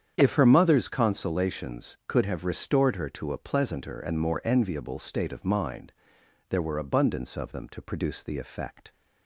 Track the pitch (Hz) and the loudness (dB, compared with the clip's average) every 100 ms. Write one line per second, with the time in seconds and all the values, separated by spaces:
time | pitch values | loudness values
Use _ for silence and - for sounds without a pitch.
0 | _ - 139 - 123 147 175 143 - - | _ 2 4 6 8 8 8 4 2 2
1 | 110 98 92 82 92 - 65 60 - - | 2 2 -2 0 0 -2 -8 -10 -12 -16
2 | - 123 101 87 87 - - 139 135 95 | 0 0 0 -2 -2 -4 0 2 2 0
3 | 76 - 73 69 - 143 139 73 71 57 | -8 -6 -6 -6 -2 -2 -2 -4 -8 -8
4 | - 80 80 82 - 127 95 73 64 67 | -4 -2 0 0 0 0 0 -4 -6 -8
5 | - 127 85 65 92 101 76 55 53 _ | -6 -4 -4 -4 -2 0 -2 -8 -16 _
6 | _ _ _ _ _ 92 80 76 71 127 | _ _ _ _ _ -2 -2 -4 0 2
7 | 139 71 62 - 62 67 57 - - 87 | 2 0 -6 -6 -6 -8 -10 -14 -8 -4
8 | 82 - - 71 - - 62 - - _ | -2 -4 -6 -6 -8 -10 -10 -12 -20 _
9 | _ _ | _ _